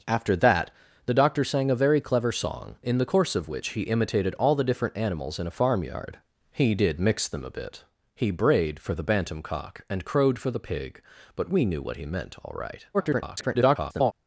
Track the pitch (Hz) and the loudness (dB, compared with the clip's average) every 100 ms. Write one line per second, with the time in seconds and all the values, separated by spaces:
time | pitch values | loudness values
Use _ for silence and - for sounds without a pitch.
0 | - 113 - 90 127 87 - _ _ _ | -2 -2 2 4 4 4 -2 _ _ _
1 | - 120 147 147 131 143 135 123 139 151 | 0 4 4 2 -2 0 0 2 4 4
2 | - 123 120 - - - 101 - 120 123 | 2 0 0 -2 -4 -6 -12 -8 -2 0
3 | 127 190 180 92 78 65 - 107 - 113 | 2 2 2 -2 -2 -6 -4 -4 0 0
4 | 110 107 92 - 131 143 123 123 120 - | 2 2 0 2 2 2 0 0 -4 -2
5 | 110 82 67 85 85 - 127 110 82 - | -2 -2 -6 -4 -6 0 2 2 0 -6
6 | - - _ _ _ - 123 101 95 76 | -10 -14 _ _ _ 0 2 4 2 2
7 | 101 - - 78 65 - - - _ _ | 0 0 -4 -6 -8 -10 -12 -14 _ _
8 | _ _ 110 85 123 120 78 76 - 82 | _ _ -2 2 4 4 2 -4 -4 -4
9 | 78 104 87 78 - 73 - - _ 95 | 0 0 0 -6 -6 -6 -8 -16 _ -6
10 | - 143 135 123 131 113 - 76 65 - | -2 2 2 2 -4 -6 -4 -6 -6 -12
11 | - - - - 90 185 110 78 64 - | -20 -20 -14 -6 0 2 2 0 -4 -8
12 | 76 90 55 - - - - - - 202 | -6 -6 -8 -12 -12 -10 -10 -12 -4 -2
13 | - 131 98 95 - 123 127 143 73 - | 0 -2 -2 -6 -2 2 4 2 -2 0
14 | 127 - | -2 0